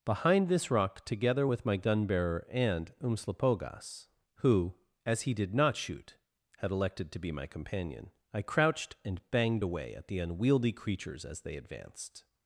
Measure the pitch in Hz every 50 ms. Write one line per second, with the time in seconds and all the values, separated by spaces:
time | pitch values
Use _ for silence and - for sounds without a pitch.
0 | _ - 104 - - 165 185 196 196 175 180 170 - - 127 107 98 95 - -
1 | _ - 120 101 120 120 127 139 139 139 123 - - 110 101 92 - 113 107 107
2 | 107 98 101 90 87 85 82 82 - - - 127 127 110 90 82 82 - - _
3 | - 123 113 107 - - 95 - - 131 120 87 - - - - - - - -
4 | - _ _ _ _ _ _ - - 135 113 95 85 87 - _ _ _ _ _
5 | _ 117 113 - - 135 117 101 104 90 101 131 151 147 117 - - - - -
6 | - - - _ _ _ _ _ _ _ _ _ - 95 95 95 98 92 - -
7 | 92 76 - 87 85 87 78 71 69 - - 82 73 - - 98 87 80 65 53
8 | 53 - _ _ _ _ - 107 101 - - 160 156 160 151 - - - - _
9 | _ 104 92 87 _ _ - 120 117 113 113 110 104 90 87 80 65 58 50 -
10 | - - 101 92 85 85 85 87 113 131 139 131 120 120 110 - - 110 98 -
11 | - 82 69 - - - - - _ 78 78 69 62 - - 53 50 50 - -
12 | - - _ - _ _ _ _ _